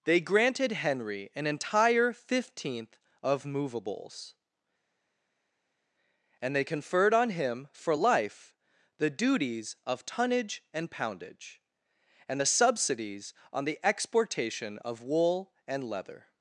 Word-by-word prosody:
They 165 Hz, +3 st, +6 dB
granted 240 Hz, -, +3 dB
Henry 120 Hz, -, -3 dB
an 145 Hz, -, -5 dB
entire 225 Hz, +11 st, +4 dB
fifteenth 235 Hz, -, -5 dB, 0.2 s
of 140 Hz, +1 st, 0 dB
movables; 140 Hz, -4 st, -7 dB, 2.1 s
and 130 Hz, +3 st, -2 dB
they 140 Hz, -, +3 dB
conferred 180 Hz, +8 st, +2 dB
on 230 Hz, +1 st, +5 dB
him 135 Hz, -, -3 dB
for 165 Hz, -, -1 dB
life 110 Hz, -7 st, +1 dB, 0.4 s
the 155 Hz, -, +2 dB
duties 140 Hz, -, 0 dB
of 125 Hz, -1 st, -4 dB
tonnage 245 Hz, -2 st, -1 dB
and 165 Hz, +2 st, -4 dB
poundage, 110 Hz, -, -8 dB, 0.7 s
and 135 Hz, +1 st, -3 dB
the 140 Hz, -, +2 dB
subsidies 115 Hz, -, +3 dB, 0.2 s
on 135 Hz, +1 st, -3 dB
the 155 Hz, 0 st, -3 dB
exportation 200 Hz, -, 0 dB
of 120 Hz, -1 st, -9 dB
wool 170 Hz, +7 st, +1 dB
and 135 Hz, 0 st, -4 dB
leather. 110 Hz, -4 st, -9 dB
150 Hz, 115 wpm, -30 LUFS, -, 2.1 s, They